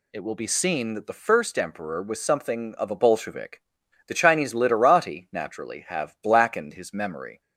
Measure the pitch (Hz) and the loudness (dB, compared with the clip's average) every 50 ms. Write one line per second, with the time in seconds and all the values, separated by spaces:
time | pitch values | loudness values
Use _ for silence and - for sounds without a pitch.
0 | _ _ - 110 90 110 110 - 113 101 - - - 185 175 135 117 113 110 107 | _ _ -14 -10 -8 -8 -6 -6 -4 -4 -2 -2 0 0 -2 -2 -4 -4 -6 -8
1 | 104 - - - - - 220 240 226 - - - 95 82 80 - 80 78 80 87 | -10 -12 -14 -6 0 2 2 2 2 -2 -4 -4 -4 -4 -8 -12 -10 -6 -6 -6
2 | 98 104 110 - - - 151 139 - - 117 117 117 113 - - 110 101 104 90 | -6 -6 -8 -6 0 0 0 0 0 -6 -6 -6 -6 -10 -6 -8 -6 -6 -2 4
3 | 127 117 110 107 - - 71 65 53 - - _ _ _ _ _ _ _ _ _ | 4 4 4 4 0 -10 -10 -12 -12 -14 -16 _ _ _ _ _ _ _ _ _
4 | _ _ 120 - - 165 160 156 147 123 113 117 123 123 117 107 117 139 175 175 | _ _ -4 4 4 4 4 4 0 -2 0 2 4 4 4 6 6 6 6 6
5 | - 101 76 85 90 _ - 87 76 69 - - 71 58 62 76 - - 87 78 | 2 -2 -12 -14 _ _ -8 -8 -6 -6 -10 -14 -12 -12 -14 -16 -14 -8 -6 -6
6 | 78 80 _ _ - 104 110 117 117 117 - 95 76 73 82 92 87 - - 101 | -6 -6 _ _ 0 4 6 6 6 4 0 -10 -10 -12 -14 -16 -16 -10 -6 -6
7 | 104 98 80 69 65 57 55 _ _ _ _ | -6 -6 -6 -10 -12 -14 -16 _ _ _ _